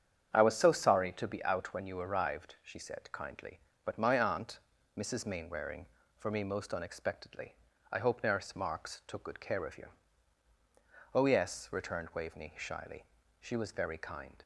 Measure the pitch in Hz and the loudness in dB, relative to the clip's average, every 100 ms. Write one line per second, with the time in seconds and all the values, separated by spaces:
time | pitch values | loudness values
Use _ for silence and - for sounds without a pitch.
0 | _ _ _ 107 110 - 175 156 123 98 | _ _ _ 8 8 8 6 6 6 6
1 | 92 - 101 87 - 95 - 92 95 92 | 4 -4 -6 -2 0 0 -2 -6 -6 -6
2 | 90 98 80 76 - - - 82 - - | -2 0 0 -4 -10 -20 -16 -14 -10 -12
3 | - - 71 - - - _ _ - 101 | -10 -10 -8 -10 -14 -16 _ _ -6 2
4 | 113 131 107 85 113 - _ _ _ - | 4 6 4 2 -4 -12 _ _ _ -6
5 | 104 120 107 90 82 80 71 76 - _ | -4 -2 -2 -6 -4 -6 -4 -8 -12 _
6 | _ _ 110 104 98 101 - 92 87 - | _ _ -2 -2 0 -2 -2 -4 -4 -2
7 | 98 - - - - _ _ _ _ 104 | -4 -4 -14 -12 -12 _ _ _ _ 0
8 | 120 117 113 98 - - 90 80 - - | 0 2 2 2 -2 -4 -4 -4 -8 -14
9 | - - - - - 95 80 - - _ | -10 -8 -8 -10 -4 -2 -2 -8 -18 _
10 | _ _ _ _ _ _ _ _ _ - | _ _ _ _ _ _ _ _ _ -20
11 | - 127 135 113 90 - - 95 - 85 | 0 4 6 6 4 -4 -6 -6 -4 -6
12 | 82 85 80 80 76 - - 82 78 76 | -4 -6 -6 -8 -12 -10 -8 -8 -8 -14
13 | - _ _ _ - 120 107 - 87 82 | -16 _ _ _ -4 -4 -2 -2 -4 -4
14 | - 78 67 - | -8 -10 -10 -16